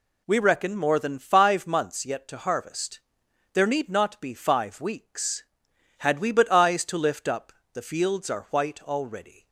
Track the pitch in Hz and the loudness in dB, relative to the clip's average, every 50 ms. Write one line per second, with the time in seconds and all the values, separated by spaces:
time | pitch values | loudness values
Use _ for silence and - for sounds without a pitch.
0 | _ _ _ _ _ - 202 233 208 196 170 - - 180 208 208 160 151 156 151 | _ _ _ _ _ 0 0 4 4 4 4 4 0 -6 -4 -2 0 2 2 2
1 | 151 143 139 131 - - - 190 196 202 202 180 - 165 165 156 120 87 - - | 0 -4 -8 -8 -2 4 6 6 6 6 2 0 -2 -2 -2 -2 -2 -4 -10 -12
2 | - 123 135 135 _ - 143 123 - 185 170 135 - - - - - - - - | -8 -8 -8 -8 _ -16 -16 -8 -4 -4 -4 -4 -4 -8 -10 -10 -10 -10 -12 -20
3 | _ _ _ _ _ _ _ _ _ _ _ 185 190 214 262 311 294 - 185 202 | _ _ _ _ _ _ _ _ _ _ _ 0 2 2 2 -2 -2 -2 0 0
4 | 208 202 - _ - 135 117 - - 160 143 127 110 101 - - 151 202 220 143 | 0 0 -4 _ -12 -12 -12 -4 0 2 2 2 0 -4 -10 -10 -8 -8 -8 -8
5 | _ _ _ - - - - - _ _ _ _ _ _ _ _ _ _ _ _ | _ _ _ -8 -6 -6 -6 -8 _ _ _ _ _ _ _ _ _ _ _ _
6 | - 143 143 143 190 233 220 233 226 226 190 175 175 175 175 165 - - - 170 | 0 0 0 0 -2 0 4 2 4 6 6 6 6 4 2 -2 -6 -6 -4 0
7 | 151 151 143 - _ 151 120 113 _ - _ _ _ _ _ 123 - - 156 165 | 0 0 -2 -2 _ -6 -6 -6 _ -18 _ _ _ _ _ -14 -12 -8 -2 -2
8 | 175 190 196 190 185 - 123 101 98 _ - 143 143 151 143 - - 143 143 143 | 0 0 -2 -4 -4 -6 -6 -6 -6 _ -2 -2 -2 -2 -6 -14 -10 -6 -6 -6
9 | 139 120 107 98 80 - _ _ _ _ | -6 -8 -10 -14 -14 -18 _ _ _ _